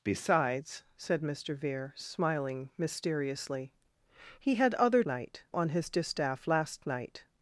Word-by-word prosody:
"Besides," 130 Hz, +7 st, +2 dB, 0.2 s
said 170 Hz, -4 st, 0 dB
Mister 150 Hz, 0 st, -4 dB
Vere, 140 Hz, -2 st, -4 dB
smiling 135 Hz, -6 st, -2 dB
mysteriously, 145 Hz, -5 st, -3 dB, 0.7 s
"he 275 Hz, -2 st, +3 dB
had 255 Hz, -1 st, +5 dB
other 245 Hz, +2 st, +6 dB
night 125 Hz, -3 st, -5 dB
on 170 Hz, -1 st, +2 dB
his 165 Hz, 0 st, -1 dB
distaff 155 Hz, -5 st, -1 dB
last 160 Hz, -1 st, +1 dB
night. 125 Hz, -4 st, -5 dB
150 Hz, 120 wpm, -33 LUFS, 135-165 Hz, 0.7 s, other